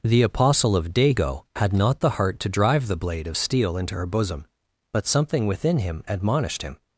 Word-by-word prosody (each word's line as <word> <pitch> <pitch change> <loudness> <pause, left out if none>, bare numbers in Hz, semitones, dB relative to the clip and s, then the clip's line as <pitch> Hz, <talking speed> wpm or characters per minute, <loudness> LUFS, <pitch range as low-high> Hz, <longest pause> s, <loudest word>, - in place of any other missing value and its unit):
The 120 +1 +5
Apostle 125 -2 +4
of 85 -2 -2
Dago 125 - +2
had 100 -1 0
not 100 +7 +2
the - - +2
heart 95 -2 -2
to 105 - -3
drive 115 +8 +2
the 95 -4 -2
blade 80 -1 -6
of 80 0 -4
steel 110 -5 0
into 90 +2 -5
her 90 0 -5
bosom. 90 -6 -3 0.5
But - - -1
something 145 -6 +1
within 145 - 0
him 85 -7 -6
admonished 105 +1 -2
him. - - -11
100 Hz, 200 wpm, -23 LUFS, 90-125 Hz, 0.5 s, The